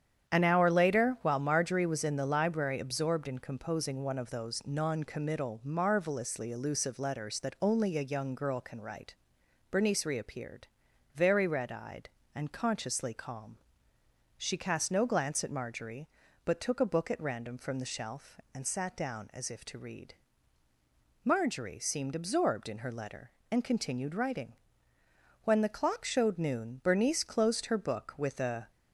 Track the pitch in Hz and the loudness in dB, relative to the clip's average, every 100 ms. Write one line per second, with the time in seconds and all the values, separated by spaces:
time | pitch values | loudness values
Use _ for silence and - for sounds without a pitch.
0 | _ _ _ 170 175 175 175 175 180 208 | _ _ _ 4 6 6 6 8 6 6
1 | 240 254 160 139 143 156 170 180 175 156 | 4 2 2 2 4 4 4 2 2 2
2 | 156 143 139 147 165 156 143 131 131 127 | 0 0 2 2 0 0 -2 -2 -4 -2
3 | 156 165 143 127 - 131 - 165 143 135 | 0 0 -2 -8 -6 -8 -2 -2 -2 -4
4 | 135 131 120 123 113 117 - 143 156 156 | -4 -4 -4 -6 -6 -6 -4 -2 0 -2
5 | 147 156 147 156 127 110 127 165 190 208 | -4 -4 -2 -2 -4 -6 -4 0 2 2
6 | 165 135 123 - 113 120 143 143 139 117 | 0 -4 -4 -6 -6 -2 -2 0 -2 -2
7 | 139 127 107 - 135 - 196 226 202 156 | -4 -4 -6 -6 -6 0 2 4 2 0
8 | 135 139 135 127 143 127 - 117 107 104 | -2 -2 -2 -2 -2 -2 -6 -12 -10 -10
9 | - - _ _ _ _ _ 190 214 196 | -12 -20 _ _ _ _ _ 2 4 2
10 | 160 127 - 123 - - - _ _ _ | 0 -4 -4 -10 -12 -14 -20 _ _ _
11 | _ 143 180 202 185 147 120 113 110 101 | _ 2 4 6 4 0 -2 -8 -10 -12
12 | - _ _ - 147 - 233 214 127 - | -14 _ _ -6 -6 0 0 0 -2 -4
13 | 127 110 - 117 107 113 _ _ _ _ | -4 -6 -10 -10 -12 -20 _ _ _ _
14 | _ _ _ _ - 185 196 160 - 185 | _ _ _ _ -4 -4 -2 0 2 2
15 | 240 190 139 151 - 139 120 113 113 120 | 4 2 2 -2 -2 -4 -6 -6 -8 -10
16 | 156 _ _ _ - 170 - 247 240 165 | -14 _ _ _ -2 0 0 2 4 2
17 | - - 151 120 120 123 - 131 127 - | 2 -2 -2 -4 -8 -8 -4 -4 -4 -6
18 | 110 135 - - _ 135 135 196 185 - | -6 -8 -14 -20 _ -8 -6 -4 -4 -2
19 | 147 113 104 - - 113 - 120 120 113 | -4 -4 -10 -8 -8 -8 -12 -12 -12 -14
20 | - - _ _ _ _ _ _ _ _ | -16 -20 _ _ _ _ _ _ _ _
21 | _ _ - 359 311 - 107 - - 151 | _ _ 2 2 2 -2 -8 -6 -4 -2
22 | 135 160 170 311 349 107 - 107 127 117 | -4 -4 0 2 2 2 -4 -6 -6 -6
23 | 104 - - _ _ 240 - 233 - 123 | -10 -12 -18 _ _ 0 2 -2 0 -4
24 | 143 180 262 214 113 - _ _ _ _ | -4 -2 -4 -4 -10 -14 _ _ _ _
25 | _ _ _ _ - 220 214 - 311 453 | _ _ _ _ 4 4 4 2 0 0
26 | - - 220 170 160 120 113 127 180 185 | 0 2 2 2 0 0 -4 -2 4 6
27 | 254 320 - - 220 226 - 220 156 113 | 4 2 -2 2 4 2 0 0 0 -2
28 | - - 139 - 123 117 113 _ _ | -4 -4 -4 0 -2 -2 -10 _ _